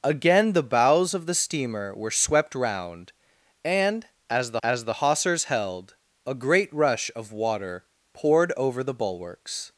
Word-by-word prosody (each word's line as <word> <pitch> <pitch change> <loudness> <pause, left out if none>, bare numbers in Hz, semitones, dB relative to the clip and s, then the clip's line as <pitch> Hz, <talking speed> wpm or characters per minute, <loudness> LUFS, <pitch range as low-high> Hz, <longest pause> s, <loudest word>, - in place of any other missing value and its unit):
Again 180 +9 +4
the 170 -3 +3
bows 150 +9 +4
of 180 -4 -5
the 175 - -1
steamer 115 - -2
were 110 0 -7
swept 150 +2 +3
round, 90 -8 -5 0.5
and, 195 +6 0 0.2
as 125 -2 -1
the 115 -1 -4
as 115 0 -1
the 115 -1 -3
hawsers 150 +5 +2
held, 95 -1 -5 0.3
a 130 - -5
great 175 +10 +2
rush 150 -1 +1
of 110 -1 -13
water 100 -5 -5 0.3
poured 160 +3 +3
over 130 0 -2
the 140 0 -5
bulwarks. 90 -6 -7
130 Hz, 155 wpm, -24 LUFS, 110-160 Hz, 0.5 s, Again